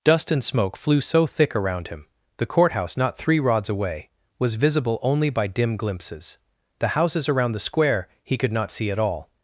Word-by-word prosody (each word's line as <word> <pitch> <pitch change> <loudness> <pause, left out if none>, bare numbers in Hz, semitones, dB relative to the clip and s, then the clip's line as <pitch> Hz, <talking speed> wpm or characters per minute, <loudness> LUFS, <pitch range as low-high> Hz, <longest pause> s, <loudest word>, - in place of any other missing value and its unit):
Dust 160 +1 +5
and 145 -5 +1
smoke 100 -7 +2
flew 150 -1 +2
so 165 +4 +3
thick 155 -2 +1
around 95 -4 -3
him 75 -2 -14 0.3
the - - -2
courthouse 160 - +2
not 130 0 -1
three 160 0 +2
rods 115 -7 +1
away, 100 -7 -5 0.3
was 125 -3 0
visible 130 -3 +1
only 145 +4 +1
by 115 -6 -1
dim 115 +3 -2
glimpses; 90 -6 -5 0.4
the - - 0
houses 160 -2 +1
around 125 -4 +1
the 105 - -5
square 140 - +1 0.2
he 130 - -2
could 130 -1 -1
not 110 -2 -2
see 110 -2 -1
at 100 - -4
all. 105 -8 -2
120 Hz, 195 wpm, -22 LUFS, 100-150 Hz, 0.4 s, Dust